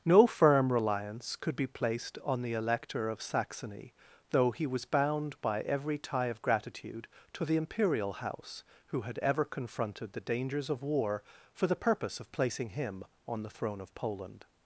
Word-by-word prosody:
No 190 +6 +11
firm 140 - +7
reliance 105 0 0
could 160 - -3
be 135 - 0
placed 120 -2 -3
on 130 -3 0
the 120 -1 -3
Elector 115 0 -1
of 110 -1 -4
Saxony, - - -4 0.4
though 125 -1 +6
he 155 +6 -3
was 130 -3 -2
bound 150 +1 +1
by 105 0 0
every 145 +1 -1
tie 130 -3 -1
of 115 -2 -5
gratitude - - -2 0.3
to - - -3
the 160 +1 +2
Imperial 160 - +1
House, - - -8 0.2
who - - -2
had - - -7
ever 145 +2 +2
confronted 115 -5 -5
the - - -5
dangers 135 +4 -2
of 135 -4 -2
war 135 -8 0 0.3
for 185 - +1
the 180 - +2
purpose 225 +1 0
of - - -14
placing 130 -4 -1
him 105 -10 -5 0.2
on 115 -2 -4
the 110 - -8
throne 105 -2 -5
of 95 -1 -12
Poland. 100 -4 -7
125 Hz, 175 wpm, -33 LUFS, 110-150 Hz, 0.4 s, No